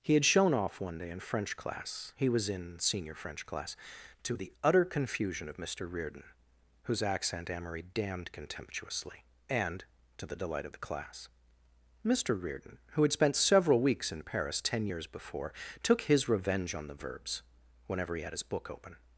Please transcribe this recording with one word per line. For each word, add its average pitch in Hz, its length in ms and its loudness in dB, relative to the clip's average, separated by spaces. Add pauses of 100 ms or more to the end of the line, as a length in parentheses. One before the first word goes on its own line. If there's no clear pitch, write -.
He 151 120 4
had 147 100 6
shown 190 280 8
off 101 280 0
one 87 160 -4
day 85 140 -6
in 90 80 -6
French 101 360 -2
class - 600 -8
(he 135 100 2
was 117 220 2
in 87 300 -6
senior 80 340 -2
French 78 320 -10
class) - 300 -6 (480)
to 120 120 -2
the 98 160 -8 (120)
utter 175 200 8
confusion 120 640 -2
of 76 120 -10
Mister 85 260 -6
Reardon, 78 380 -6 (600)
whose 107 180 0
accent 90 480 -2
Amory 85 320 -6
damned 90 480 -4
contemptuously, - 920 -10 (220)
and 92 380 -2 (320)
to - 80 -8
the 78 100 -6
delight 82 300 -4
of 67 60 -10
the - 140 -10
class. - 440 -8 (760)
Mister 233 300 2
Reardon, 87 460 -6 (140)
who 151 100 4
had 147 100 4
spent 143 220 4
several 170 440 6
weeks 131 320 2
in 78 120 -8
Paris 76 360 -2
ten 110 280 0
years 85 200 -2
before, - 480 -8 (300)
took 233 200 6
his 143 260 6
revenge 95 460 2
on 76 120 -8
the 71 80 -10
verbs, 67 480 -8 (440)
whenever 92 280 0
he 80 80 -4
had 82 100 -6
his - 100 -6
book - 280 -4
open. - 240 -12 (220)